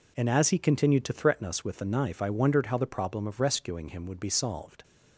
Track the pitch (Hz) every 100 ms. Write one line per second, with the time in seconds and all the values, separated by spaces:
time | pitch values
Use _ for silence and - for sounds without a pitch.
0 | _ - 120 131 156 180 - 139 147 139
1 | - - 151 - 92 - 101 - 98 117
2 | 123 - 101 104 135 143 110 123 127 -
3 | 92 107 104 104 135 - - 85 78 90
4 | 87 92 101 - 123 82 - - - _
5 | _